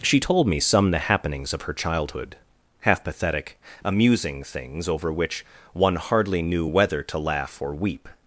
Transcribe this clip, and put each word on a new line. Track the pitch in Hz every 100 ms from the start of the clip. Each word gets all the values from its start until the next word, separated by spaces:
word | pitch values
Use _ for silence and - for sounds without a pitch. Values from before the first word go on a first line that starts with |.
She | - 139
told | - 180 110
me | 73
some | - 104 98
the | 82
happenings | - 101 76 71 69
of | 80
her | -
childhood, | - 85 82 76 - - - _ _ _ _
half | 110 92
pathetic, | - - 87 76 - - - -
amusing | 101 98 120 117 80 69
things, | 69 71 64 73 87
over | 80 82
which | 80 82 - - - -
one | 87 95 87
hardly | - 113 98 90
knew | 82 87
whether | 80 85 101 73
to | - 82
laugh | 78 73 67 -
or | 69
weep. | 73 98 131 - -